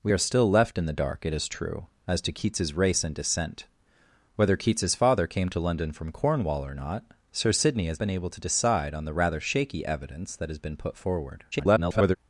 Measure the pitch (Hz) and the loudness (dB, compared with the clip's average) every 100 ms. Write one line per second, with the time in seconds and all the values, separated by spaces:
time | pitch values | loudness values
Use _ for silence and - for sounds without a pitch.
0 | 104 95 - 127 113 104 117 - 82 73 | 2 0 2 2 6 6 4 0 -2 0
1 | 69 67 82 78 - - 80 78 - _ | -2 -2 -2 -2 -4 -6 -6 -8 -10 _
2 | - 90 - 80 107 - 82 76 95 87 | -4 -2 -2 -2 -2 0 -2 4 4 4
3 | 82 76 - - 82 - - _ _ _ | -2 -4 -4 -2 -4 -8 -18 _ _ _
4 | _ _ _ - 101 95 - 110 92 - | _ _ _ 2 4 4 2 2 0 4
5 | 123 117 85 - 90 87 87 82 80 76 | 4 4 2 0 -2 0 -2 -2 -4 -6
6 | 80 - 139 156 85 73 69 69 69 107 | -10 -2 0 0 0 -2 -4 -8 -6 -8
7 | _ _ _ - 113 101 151 123 82 80 | _ _ _ -2 0 2 2 2 -2 -2
8 | 101 92 87 - 87 - 120 101 73 76 | -2 -2 -4 -6 -4 0 2 2 0 -4
9 | 78 78 87 78 - 135 139 80 - 76 | -4 0 0 0 -2 -2 -2 -4 -4 -4
10 | 67 69 92 - 78 78 78 76 - - | -6 -10 -10 -8 -8 -6 -8 -6 -8 -6
11 | 95 90 67 80 - - 101 104 87 101 | -4 -2 -4 -12 -8 0 4 4 4 4
12 | 98 92 | 4 4